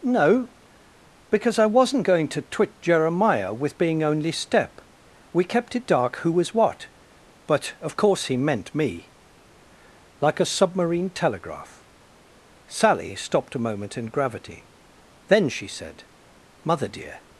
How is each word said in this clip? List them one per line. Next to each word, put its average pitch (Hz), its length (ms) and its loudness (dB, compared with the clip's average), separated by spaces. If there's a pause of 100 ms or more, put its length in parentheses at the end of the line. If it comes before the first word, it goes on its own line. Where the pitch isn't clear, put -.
"No, 240 480 2 (800)
because 220 300 2
I 214 80 6
wasn't 247 400 4
going 165 240 2
to - 120 -6
twit - 380 -2
Jeremiah 165 760 2
with 139 240 -4
being 160 240 0
only 151 300 0
step. - 480 -2 (520)
We 180 120 2
kept 233 320 -4
it 240 100 -4
dark 127 320 2
who 165 140 0
was 170 240 0
what. 220 360 0 (580)
But, - 340 -2
of 156 140 -8
course, 196 300 2
he 127 120 -2
meant 135 380 -4
me. 107 380 -4 (1040)
Like 151 200 0
a 175 60 2
submarine 175 640 0
telegraph." 87 800 -6 (800)
Sally 101 480 0
stopped - 380 -4
a 127 60 -6
moment 104 360 -6
in 117 100 -8
gravity. 110 600 -6 (600)
Then 190 220 4
she 101 180 -10
said: - 380 -14 (580)
"Mother 147 240 -2
dear!" - 320 -14 (200)